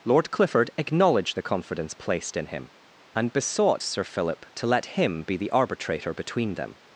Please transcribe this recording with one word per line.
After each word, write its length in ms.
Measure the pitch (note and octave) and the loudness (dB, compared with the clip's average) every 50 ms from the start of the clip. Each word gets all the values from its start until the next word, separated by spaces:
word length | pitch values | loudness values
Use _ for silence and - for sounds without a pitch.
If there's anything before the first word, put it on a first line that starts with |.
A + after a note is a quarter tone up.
| _ | _
Lord 280 | A2+ B2 D#3 E3 - | 6 4 4 4 2
Clifford 400 | - - G3+ - - A#2+ A#2 - - | 2 2 2 4 4 2 2 4 0
acknowledged 600 | - D3 - D3+ E3 F#3+ F3+ C#3 G#2 F2+ - - | -6 -4 0 2 4 4 6 4 4 0 0 -4
the 60 | G2+ | -6
confidence 520 | - - G#2+ F#2 F2 - F#2 E2 D#2+ D#2 - | -2 -2 -2 -2 -2 -4 -6 -6 -6 -6 -8
placed 440 | - - - F#2 E2+ - - - | -8 -2 -2 -2 -2 -2 -6 -6
in 100 | E2+ D#2+ | -6 -6
him; 240 | - - C#2 B1+ - - - - - - - - - - | -6 -8 -10 -10 -14 -20 -20 -20 -20 -20 -20 -20 -6 -2
and 200 | A2 A2+ A#2+ - | -2 -2 0 0
besought 500 | C#3 - - - - G#3 F#3 G#2+ - | -2 -2 0 0 2 4 4 2 2
Sir 220 | - - - G2+ F#2+ | -2 -6 -4 -4 -4
Philip 420 | - - G2 F2 E2+ D#2+ - - - - | -4 -2 -2 -2 -2 -2 -6 -10 -18 -10
to 120 | - - | -4 0
let 300 | A#2 B2 A#2 - - - | 0 0 0 0 -4 -2
him 260 | G3 F3 A2+ E2+ D#2+ D#2 | 0 0 0 0 -4 -2
be 140 | - G2 | -4 -2
the 120 | F2 G2+ - | -2 -2 0
arbitrator 600 | - B2+ C3 - G2 - - - - D#2 - E2+ D#2+ | 2 2 2 0 -2 -6 -4 -4 -4 -4 -4 -6 -6
between 400 | - E2+ - - B2 A#2 G#2+ F2+ | -6 -8 -6 -4 -2 -2 -2 -4
them. 240 | E2 C2+ G#1+ - - - - - | -6 -8 -10 -10 -18 -20 -20 -20